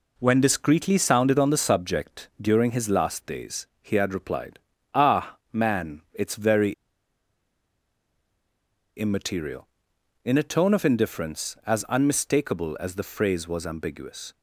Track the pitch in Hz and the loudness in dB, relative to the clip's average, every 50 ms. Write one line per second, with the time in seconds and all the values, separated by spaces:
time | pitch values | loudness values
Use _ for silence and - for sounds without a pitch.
0 | _ _ _ _ 123 123 127 135 131 135 - - - - 151 170 - - 196 190 | _ _ _ _ 2 4 4 6 4 4 2 0 2 0 0 0 2 0 0 2
1 | - - 131 123 127 135 135 139 139 143 151 143 - - 107 90 90 - 90 78 | 4 4 4 4 4 4 4 4 4 2 2 0 2 2 2 2 2 -2 -4 -4
2 | 73 - _ - - _ _ - 104 107 107 113 120 123 117 123 113 107 98 92 | -4 -6 _ -20 -20 _ _ -4 0 2 4 4 4 2 0 -2 -2 0 2 2
3 | 80 76 - - _ - 73 62 58 55 - - - _ _ _ _ - 110 101 | 2 0 -4 -8 _ -8 -8 -8 -8 -8 -10 -12 -12 _ _ _ _ -2 0 0
4 | 101 95 95 92 _ - 90 65 62 - _ - _ _ _ _ _ _ - 131 | 0 0 -2 -8 _ -4 -6 -6 -6 -10 _ -20 _ _ _ _ _ _ 2 4
5 | 143 139 110 95 - - - _ _ _ - 110 113 113 104 92 85 80 73 76 | 4 6 4 2 0 -6 -16 _ _ _ -2 0 0 0 0 -2 -4 -6 -10 -14
6 | _ _ _ - 101 - - - 104 110 107 107 104 101 - _ _ _ _ _ | _ _ _ -6 -6 -6 -6 0 2 4 4 4 4 2 -2 _ _ _ _ _
7 | _ _ _ _ _ _ _ _ _ _ _ _ _ _ _ _ _ _ _ _ | _ _ _ _ _ _ _ _ _ _ _ _ _ _ _ _ _ _ _ _
8 | _ _ _ _ _ _ _ _ _ _ _ _ _ _ _ _ _ _ _ - | _ _ _ _ _ _ _ _ _ _ _ _ _ _ _ _ _ _ _ -4
9 | 107 107 101 98 - - 98 87 78 71 64 64 - _ _ _ _ _ _ _ | -2 -2 -2 -2 -4 -4 -6 -4 -6 -6 -10 -10 -14 _ _ _ _ _ _ _
10 | _ _ _ _ _ 120 127 147 151 _ - 160 180 202 208 196 - 156 123 110 | _ _ _ _ _ 0 0 0 0 _ 0 2 2 4 2 2 2 2 2 2
11 | 110 - - - 82 78 76 - - - - _ _ 107 113 107 104 - 120 127 | 2 0 0 -8 -8 -8 -8 -8 -10 -10 -12 _ _ -2 -2 -2 0 -2 0 2
12 | 139 143 139 - - _ 135 143 139 - - 82 85 78 76 - 85 92 90 98 | 2 2 0 -2 -2 _ 0 0 0 -2 -4 -4 -4 -6 -4 -6 -8 -6 -6 -6
13 | 98 - - - 110 98 92 85 82 85 85 85 80 85 80 80 - 82 71 71 | -8 -8 -2 -2 0 0 0 -2 -4 -6 -6 -6 -6 -6 -8 -6 -8 -8 -8 -10
14 | 67 64 - - - - _ _ | -16 -16 -14 -16 -18 -18 _ _